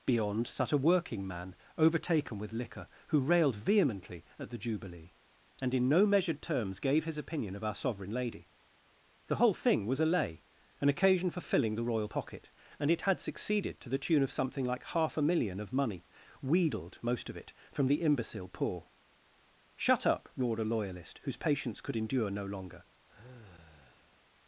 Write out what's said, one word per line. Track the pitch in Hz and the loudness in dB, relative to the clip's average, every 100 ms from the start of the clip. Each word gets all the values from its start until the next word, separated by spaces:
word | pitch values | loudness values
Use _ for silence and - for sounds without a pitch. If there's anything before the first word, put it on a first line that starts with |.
Beyond | - 117 104 104 117 | 2 2 2 0 -2
sat | - 123 | -2 0
a | 147 | 2
working | 139 180 - 101 95 | 4 2 0 -6 -6
man, | 87 92 - - - | -6 -8 -12 -14 4
overtaken | 160 156 - 165 147 104 | 4 4 0 0 0 -6
with | 104 | -4
liquor, | 113 120 - 85 - - | -6 -6 -8 -12 -18 0
who | 151 | 2
railed | 131 175 151 | 4 4 4
vehemently | 104 123 214 147 98 - 87 - - | 2 2 4 4 0 -8 -12 -12 -12
at | 120 | -8
the | 117 | -4
Jubilee, | 117 104 95 87 82 _ _ _ _ - | -4 -4 -6 -10 -16 _ _ _ _ -6
and | 131 | -2
in | 127 127 | 2 4
no | 156 208 | 4 4
measured | 202 175 143 | 2 2 -4
terms | - 143 101 95 | -2 -2 -2 -2
gave | 135 151 | 0 2
his | 160 151 | 0 -6
opinion | 143 160 104 | -4 -4 -4
of | 98 | -4
our | 107 | -4
Sovereign | 104 135 98 95 | -2 -4 -4 -4
Lady; | 120 127 87 - _ _ _ _ _ _ _ - | -4 -4 -6 -18 _ _ _ _ _ _ _ -4
the | |
whole | 135 233 | 2 2
thing | - 247 147 | 2 0 0
was | 101 131 | 0 0
a | |
'lay,' | 160 160 104 80 _ _ _ _ | 2 2 -2 -6 _ _ _ _
an | 143 | 0
occasion | 139 190 185 180 | 4 4 4 2
for | - | -4
filling | - 180 113 107 | 0 2 2 0
the | |
Royal | 117 113 | 0 0
pocket, | 104 143 - - - _ - - | 0 -4 -6 -14 -16 _ -20 -4
and | 147 | 0
it | 170 | 2
had | - 175 | 2 0
succeeded | - - - 214 117 - | -2 -6 -2 0 0 -6
to | - | -4
the | 135 | -4
tune | - 156 | 2 2
of | 139 | 4
something | - 131 - 123 | 0 -2 -2 -2
like | 127 | -2
half | - 170 160 - | -2 -2 0 2
a | |
million | 147 175 107 92 | 2 2 0 -2
of | 98 | -2
money, | 127 131 90 _ - - - | 0 0 -4 _ -20 -20 -10
wheedled, | 131 180 165 110 85 - | 0 4 4 0 -6 -6
most | 120 120 - | -2 -2 -4
of | 87 | -10
it, | - - - | -12 -20 -10
from | - 131 | -2 2
the | 147 | 2
imbecile | 165 135 113 104 92 | 2 2 0 -8 -10
poor. | - 127 90 - _ _ _ _ _ _ _ _ | -4 -2 -2 -10 _ _ _ _ _ _ _ _
'Shut | - - 262 | -4 0 2
up!' | 170 101 - - | 4 2 -2 -2
roared | 123 110 | 0 0
a | |
loyalist, | 110 113 98 90 85 - | 0 0 -2 -6 -10 -8
whose | - - | -8 -2
patience | 156 143 - 104 | 0 0 -2 -6
could | - 120 | -4 -2
endure | 110 131 104 | 0 0 0
no | 101 | -2
longer. | 98 98 92 85 - _ _ - 120 123 104 85 80 73 67 - _ _ _ _ | -4 -6 -8 -12 -20 _ _ -20 -20 -18 -20 -20 -20 -20 -20 -20 _ _ _ _